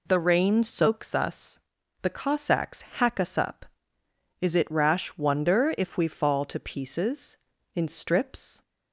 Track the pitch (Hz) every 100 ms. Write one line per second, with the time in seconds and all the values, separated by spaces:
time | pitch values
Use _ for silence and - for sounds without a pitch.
0 | - 185 170 175 190 220 226 - 170 220
1 | - 135 170 - - - _ _ _ _
2 | - - 277 294 - 139 - - - -
3 | 240 - 175 - - - - _ _ _
4 | _ _ _ _ 180 170 - 156 151 175
5 | - - 147 143 151 202 294 311 185 -
6 | 165 - 147 139 143 147 - 143 135 -
7 | 202 294 - - _ _ _ - 160 -
8 | - 170 269 - - - _ _ _